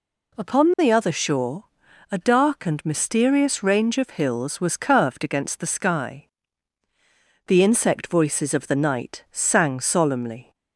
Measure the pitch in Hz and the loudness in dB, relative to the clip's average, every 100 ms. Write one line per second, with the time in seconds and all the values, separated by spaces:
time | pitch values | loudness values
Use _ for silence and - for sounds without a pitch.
0 | _ _ _ - 190 262 320 359 285 220 | _ _ _ -14 -2 2 4 4 4 4
1 | 190 - - 139 123 156 _ _ _ - | 0 -4 -2 -2 -2 -6 _ _ _ -20
2 | _ 196 - 247 294 - 175 151 160 147 | _ -4 2 4 2 0 -4 -4 -4 -4
3 | - 226 247 285 285 - 196 202 226 247 | -2 0 2 2 0 0 0 2 0 -2
4 | 262 - 139 117 135 - 175 - - 262 | -4 -2 -2 -2 -6 -4 -4 -4 2 2
5 | 143 - 147 143 139 - - - 190 165 | 2 -2 -4 -4 -6 -8 -8 -4 -2 -2
6 | 117 135 _ _ _ _ _ _ _ _ | -6 -12 _ _ _ _ _ _ _ _
7 | _ _ _ _ - 180 196 233 190 - | _ _ _ _ 2 4 4 2 0 -2
8 | - 175 151 - 147 147 - 139 151 127 | -2 0 0 -2 -4 -4 -2 -2 0 -2
9 | - - _ - - 208 156 131 - 180 | -8 -18 _ -6 0 2 2 -2 -2 0
10 | 151 127 120 113 - _ _ | 0 0 -6 -10 -18 _ _